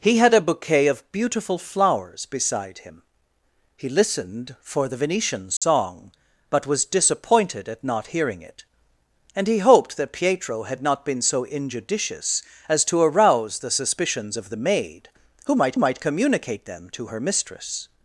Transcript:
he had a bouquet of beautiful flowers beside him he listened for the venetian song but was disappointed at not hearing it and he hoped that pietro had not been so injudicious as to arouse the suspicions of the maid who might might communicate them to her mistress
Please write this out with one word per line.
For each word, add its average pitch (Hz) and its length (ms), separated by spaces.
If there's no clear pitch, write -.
he 226 160
had 233 160
a 220 80
bouquet 156 460
of 139 240
beautiful 208 480
flowers 120 640
beside 101 540
him 82 240
he 139 100
listened 123 760
for 139 240
the 127 100
venetian 143 540
song 101 600
but 143 160
was 139 200
disappointed 180 840
at 113 140
not 113 240
hearing 127 340
it - 240
and 196 100
he 220 140
hoped 214 380
that 143 140
pietro 175 520
had 127 180
not 139 240
been 131 160
so 123 240
injudicious 131 960
as 156 160
to 170 160
arouse 147 580
the 123 100
suspicions 120 680
of 104 100
the 113 80
maid 110 540
who 277 80
might 139 220
might 131 220
communicate 151 680
them 90 260
to 117 160
her 110 120
mistress - 680